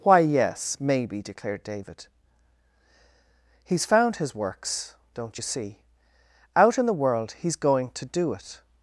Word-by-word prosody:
"Why, 195 -4 +9
yes, 150 -4 +1
maybe," 125 -8 -1
declared 100 0 -9
David. 105 -2 -12 1.6
"He's 175 -3 0
found 225 0 +4
his 145 -9 -5
works 105 -3 -5 0.2
don't 115 -2 -10
you 120 - -9
see? 105 -1 -5 0.8
out 235 +5 +7
in 255 -2 +2
the 225 - +3
world, 125 - 0
he's 170 -3 -2
going 130 -4 +1
to 135 - -9
do 165 +4 -2
it. - - -14
135 Hz, 145 wpm, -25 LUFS, 110-175 Hz, 1.6 s, Why